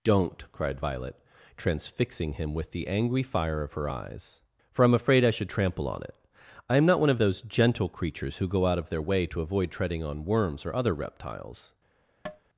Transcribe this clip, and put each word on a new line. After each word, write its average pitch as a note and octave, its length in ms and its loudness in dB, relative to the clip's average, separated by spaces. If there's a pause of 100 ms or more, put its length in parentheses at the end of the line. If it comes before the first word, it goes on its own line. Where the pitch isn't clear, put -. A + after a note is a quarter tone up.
"Don't," G2 480 2
cried C#2 300 -4
Violet, B1+ 400 -6 (380)
transfixing D#2+ 760 -2
him D#2 200 -4
with D#2+ 160 -4
the F2 160 -6
angry A#2+ 360 0
fire D#2+ 400 -2
of D2 100 -8
her D2 160 -4
eyes, B1 560 -10 (280)
"for B2 140 4
I'm B2 80 8
afraid B2+ 320 4
I A#2 60 6
should G2+ 180 -4
trample E2+ 400 -2
on G1+ 140 -6
it. G1+ 120 -14 (540)
I B2+ 80 4
am D3+ 80 6
not E3+ 160 4
one D3 80 4
of A#2+ 120 2
those G2+ 240 2
gentle A#2 460 2
creatures D2+ 500 -6
who F#2+ 100 -2
go F#2 180 2
out F2 120 2
of D#2+ 100 -6
their D#2+ 140 -2
way F#2 240 0
to E2+ 140 -6
avoid F2+ 300 -2
treading E2+ 320 -4
on D2+ 220 -6
worms F#2 420 0
or D#2+ 80 -6
other A#2+ 180 0
reptiles." A#1 840 -10 (840)